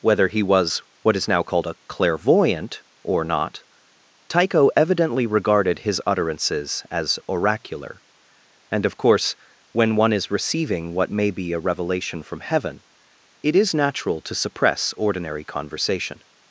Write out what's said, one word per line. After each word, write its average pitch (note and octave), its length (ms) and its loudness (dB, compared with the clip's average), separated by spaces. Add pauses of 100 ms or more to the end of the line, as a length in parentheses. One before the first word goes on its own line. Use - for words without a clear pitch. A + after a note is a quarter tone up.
Whether G2+ 280 4
he G#2+ 140 0
was F#2 380 2 (220)
what A2 120 4
is F#2+ 120 -4
now F2+ 160 2
called E2+ 240 0
a E2 80 -8 (120)
"clairvoyant" F#2+ 920 0 (220)
or F2 200 0
not, D#2+ 400 -4 (680)
Tycho E3+ 460 4
evidently D#3+ 520 2
regarded G#2 520 2
his G2+ 280 -2
utterances E2 800 -2
as D#2+ 300 -4 (100)
oracular, F#2 720 -4 (720)
and G#2+ 140 0
of G2 120 -2
course - 380 2 (380)
when A2 220 2
one A2 160 4
is G2+ 200 -2
receiving G2 640 -4
what F2+ 160 0
may G#2 180 0
be F2+ 240 -4
a E2+ 60 -2
revelation F2 640 -4
from - 160 -12
heaven F#2+ 440 -4 (600)
it D3+ 120 0
is G3+ 200 4
natural C3+ 460 -2
to - 140 -10
suppress - 640 0
ordinary F2 460 -2
conversation. D2+ 800 -6 (260)